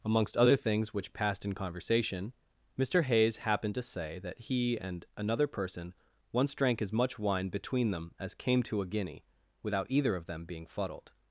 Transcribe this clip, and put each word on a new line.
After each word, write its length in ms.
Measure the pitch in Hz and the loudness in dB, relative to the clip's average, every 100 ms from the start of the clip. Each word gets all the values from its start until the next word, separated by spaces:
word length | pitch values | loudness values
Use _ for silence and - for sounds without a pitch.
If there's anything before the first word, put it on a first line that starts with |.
Amongst 320 | 107 110 107 | 2 2 2
other 200 | - 123 | 4 6
things 380 | 135 110 107 110 | 6 2 0 0
which 200 | 101 - | -4 -6
passed 320 | - 104 98 | -2 -2 0
in 80 | 101 | -4
conversation, 800 | 95 95 85 - 117 - 92 104 - _ _ _ | -4 -6 -6 0 2 2 -4 -6 -10 _ _ _
Mister 280 | - 131 185 | -2 2 2
Hayes 340 | 135 117 110 - | 4 6 4 2
happened 380 | 113 107 107 | 0 0 0
to 80 | 104 | -4
say 340 | - 95 78 87 | -6 -6 -6 -6
that 200 | 92 - | -8 -10
he 380 | - 127 123 113 | -4 0 0 -2
and 260 | 92 87 - | -4 -6 -8
another 300 | - 104 117 | -4 -2 2
person 480 | 139 - 92 - 87 - _ _ _ | 0 0 -4 -4 -10 -12 _ _ _
once 240 | 120 135 | 0 0
drank 260 | - 131 117 | 2 2 2
as 120 | 101 | 0
much 260 | 110 120 - | 2 0 0
wine 300 | 104 92 95 | 0 2 0
between 420 | 95 - 127 113 | -4 -2 0 2
them 220 | 87 82 - | 0 -6 -8
as 140 | 95 | -8
came 300 | - - 127 | -4 2 2
to 180 | 120 107 | 2 -2
a 60 | 92 | -2
guinea, 380 | 104 92 78 _ _ _ _ | -2 -4 -8 _ _ _ _
without 240 | 107 98 95 | -2 -2 0
either 260 | 139 131 | 0 2
of 100 | 92 | -2
them 200 | 82 82 | -4 -8
being 200 | 85 82 | -6 -8
fuddled. 460 | 80 - 92 78 - _ _ | -8 -4 -4 -6 -14 _ _